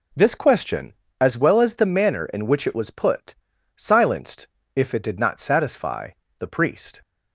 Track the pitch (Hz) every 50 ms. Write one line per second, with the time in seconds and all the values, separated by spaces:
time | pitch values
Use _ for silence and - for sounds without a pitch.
0 | _ _ _ 139 190 240 - _ - 294 240 180 - - - 73 67 57 _ _
1 | _ _ _ _ 127 131 123 117 135 156 196 233 240 233 - - 220 190 180 190
2 | 208 208 131 87 80 - - 101 107 110 139 143 - 127 - 113 107 - _ -
3 | - 190 - - _ - _ _ _ _ _ _ _ _ _ - - - 208 233
4 | 226 143 101 73 64 - - - - _ _ _ _ _ _ 135 131 - - 113
5 | - 113 95 90 117 104 - - - - 139 160 156 123 - - - 73 60 53
6 | 52 - _ _ _ _ _ _ 92 - - - 165 131 - - - - - -
7 | _ _ _ _ _ _